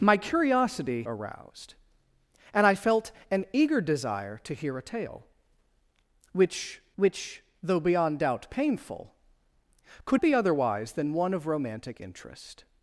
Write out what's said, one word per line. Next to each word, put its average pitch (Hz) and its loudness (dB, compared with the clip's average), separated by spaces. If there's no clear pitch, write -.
My 208 6
curiosity 247 0
aroused; - -12
and 208 6
I 196 6
felt 220 0
an 190 0
eager 285 4
desire 113 -2
to 151 -8
hear 135 -6
a 131 -8
tale, - -10
which - 0
which, - -2
though 180 0
beyond 160 2
doubt 127 -2
painful, - -4
could 262 4
be 311 4
otherwise 131 2
than 147 -2
one 180 0
of 160 -4
romantic 127 -4
interest. - -18